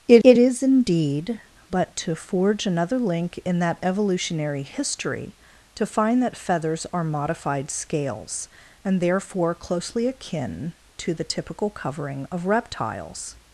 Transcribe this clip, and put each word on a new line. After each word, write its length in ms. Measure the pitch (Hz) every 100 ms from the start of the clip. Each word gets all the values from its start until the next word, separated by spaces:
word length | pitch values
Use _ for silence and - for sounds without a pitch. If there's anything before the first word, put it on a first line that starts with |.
| -
It 160 | 233
it 140 | 254 240
is 260 | 254 247
indeed 760 | 269 262 240 170 147 143 175 220 - - -
but 240 | 185 165 -
to 180 | -
forge 500 | 160 - 180 196 208
another 340 | 208 170 175 254
link 400 | 233 170 175 -
in 140 | 185 175
that 200 | 175 165
evolutionary 800 | 185 185 208 180 - 165 151 143
history 720 | 139 - 285 - 156 113 - - - - -
to 100 | -
find 380 | 214 - 214 247
that 140 | 240 -
feathers 500 | - 175 160 165 -
are 100 | 180
modified 680 | 160 151 147 165 151 139 143
scales 800 | - - 156 139 107 78 - - - - -
and 180 | 196 190
therefore 540 | 175 185 - 190 170
closely 520 | 170 - 175 - 233 240
akin 680 | 262 - 160 123 - 160 - - -
to 140 | -
the 120 | 165
typical 440 | 156 - - 165 208
covering 580 | - - 151 143 135 135
of 140 | 180
reptiles. 920 | 180 220 233 - 110 101 80 - - - -